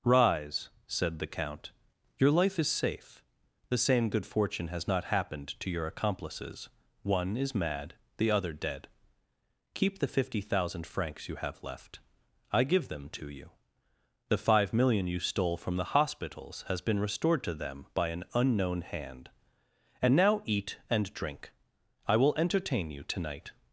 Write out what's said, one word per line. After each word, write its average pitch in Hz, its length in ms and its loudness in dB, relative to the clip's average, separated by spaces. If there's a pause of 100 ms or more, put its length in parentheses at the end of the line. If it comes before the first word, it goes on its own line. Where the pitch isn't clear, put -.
"Rise," 92 640 4 (180)
said 82 320 0
the 80 80 -2
count, 76 460 -6 (440)
"your 139 140 6
life 180 260 2
is 156 120 0
safe; - 540 -4 (460)
the 123 80 0
same 117 320 4
good 104 160 0
fortune 95 440 -2
has 87 180 -4
not 92 260 0
happened 76 460 -4
to - 100 -4
your 85 160 -2
accomplices, - 840 -6 (340)
one 98 340 0
is 135 160 -4
mad, 78 420 -2 (220)
the 107 140 2
other 90 200 2
dead. 76 360 -6 (880)
Keep 190 240 0
the 139 80 2
fifty - 340 0
thousand 90 460 -2
francs - 420 -4
you 82 60 -4
have - 280 -6
left, - 360 -12 (520)
I 110 120 4
give 160 240 0
them 73 220 -8
to 73 200 -10
you. 69 220 -12 (760)
The 104 100 4
five 104 340 4
million 113 320 4
you 90 140 0
stole 87 360 0
from 90 220 -2
the 90 160 -2
hospitals 85 760 -2
has 92 140 -2
been 104 180 0
restored 139 440 0
to - 100 -2
them 69 400 -8
by 85 160 0
an 85 140 -4 (100)
unknown 98 500 2
hand. 67 480 -10 (680)
And 127 140 6
now 202 300 4
eat 104 340 -2 (100)
and 107 240 0
drink; - 380 -8 (560)
I 107 80 4
will 135 220 4
entertain 160 520 0
you 71 140 -8
tonight. 78 480 -6 (220)